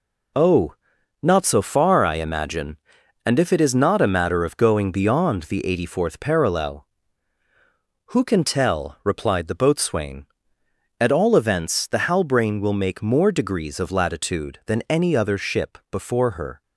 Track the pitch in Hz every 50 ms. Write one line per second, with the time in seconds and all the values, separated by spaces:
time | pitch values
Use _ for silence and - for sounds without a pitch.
0 | _ _ _ _ _ _ _ 135 160 180 175 120 87 78 - _ _ _ _ _
1 | _ _ _ _ - 151 185 196 - - - 107 98 - - 139 156 185 190 151
2 | 104 82 78 80 80 78 80 78 76 71 80 82 71 73 78 _ _ _ _ _
3 | _ _ _ _ _ 113 117 135 175 - 185 165 156 135 123 127 139 165 202 208
4 | 156 104 92 92 87 87 87 87 85 80 - - 117 113 107 104 101 92 85 101
5 | 95 104 120 156 180 170 113 90 - - 101 90 - 92 92 87 90 - - 92
6 | 87 82 - - - 143 156 165 143 104 87 82 78 71 71 71 _ _ _ _
7 | _ _ _ _ _ _ _ _ _ _ _ _ _ _ _ _ _ _ _ _
8 | _ _ - 240 254 - 240 190 156 - - 139 131 113 87 76 69 71 - _
9 | _ 101 98 - - 113 95 87 82 82 95 - 127 143 147 - - - - 85
10 | 76 69 67 69 71 _ _ _ _ _ _ _ _ _ _ _ _ _ _ _
11 | 117 123 139 156 202 233 226 165 113 110 98 87 98 98 - - - - - 107
12 | - - 175 190 185 139 131 120 113 107 104 104 98 104 101 101 95 95 92 -
13 | 104 107 123 147 185 214 185 156 113 95 98 87 78 73 69 - 92 80 92 95
14 | 87 82 82 82 - - 90 82 73 69 67 _ _ - 107 117 - - 156 165
15 | 180 175 160 120 104 104 101 95 - - - 113 78 - _ - _ _ - 98
16 | - - 123 123 127 120 95 85 76 67 62 _ _ _ _